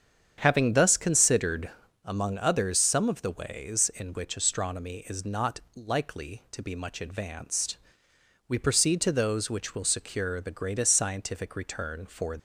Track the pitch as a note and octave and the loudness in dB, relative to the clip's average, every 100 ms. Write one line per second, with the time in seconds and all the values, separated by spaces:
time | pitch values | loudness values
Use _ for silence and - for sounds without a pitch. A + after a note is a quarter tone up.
0 | _ _ _ - D3 C#3+ B2+ A2+ F#3 - | _ _ _ 4 4 6 4 6 6 6
1 | F3+ D#3 - A#2+ F2+ E2 E2+ - _ _ | 4 4 6 4 2 -2 -6 -14 _ _
2 | - G2 G2+ G2 C3+ E3 F#2+ F2+ - C#3+ | -6 -2 -2 0 0 0 0 2 2 2
3 | A#3 E3 G2 E2 - - C#2+ A2 - - | 2 0 -4 -6 -10 -10 -4 0 0 -2
4 | F#2 F2+ E2+ - - - F#2 F#2 F2+ F2+ | -8 -6 -8 0 0 0 -2 -2 -8 -10
5 | - F#2+ G2 G#2 A#2+ - - C3 G#2+ C3 | -6 -6 -4 -2 -2 -4 -16 -16 -2 -2
6 | D3 - D2+ G2 _ - G2 F2 F2 - | -2 -10 -10 -12 _ -10 -6 -6 -6 -8
7 | E2+ G2 F#2 D#2+ - - - - _ _ | -8 -6 -6 -8 -6 -4 -4 -8 _ _
8 | _ _ _ _ _ B2 C#3+ - D#3 E3+ | _ _ _ _ _ 0 4 4 4 4
9 | - C3+ A2 G#2+ G#2 G#2+ - G#2 F2+ F#2+ | 2 4 2 2 -2 -4 -4 -4 -2 -2
10 | - G#2 F#2 F2+ F2+ - F#2+ G#2 A#2+ - | -4 -4 -2 -4 -6 -6 -4 0 4 4
11 | G2 G2 - F#2+ F#2 - F2+ - D#2 D#2 | 2 -4 -6 -6 -6 -6 -8 -6 -6 -8
12 | F#2+ - E2 D#2+ | -12 -8 -6 -4